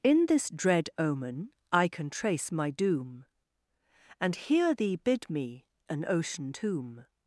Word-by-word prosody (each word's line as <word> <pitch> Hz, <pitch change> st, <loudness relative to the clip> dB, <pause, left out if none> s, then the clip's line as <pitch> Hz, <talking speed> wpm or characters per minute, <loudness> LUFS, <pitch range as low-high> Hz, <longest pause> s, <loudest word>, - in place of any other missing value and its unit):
In 305 Hz, +7 st, +7 dB
this 315 Hz, -4 st, +3 dB
dread 170 Hz, -1 st, +2 dB
omen 150 Hz, -, -3 dB, 0.2 s
I 175 Hz, 0 st, +6 dB
can 165 Hz, -4 st, -7 dB
trace 170 Hz, -, -2 dB
my 155 Hz, -3 st, -1 dB
doom, 135 Hz, -7 st, -1 dB, 0.9 s
And 185 Hz, -1 st, +1 dB
hear 320 Hz, -, +3 dB
thee 210 Hz, -8 st, -1 dB
bid 250 Hz, +6 st, 0 dB
me 130 Hz, -5 st, -6 dB, 0.2 s
an 160 Hz, 0 st, -4 dB
ocean 165 Hz, -6 st, -1 dB
tomb. 135 Hz, -, -5 dB
165 Hz, 140 wpm, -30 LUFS, 140-200 Hz, 0.9 s, In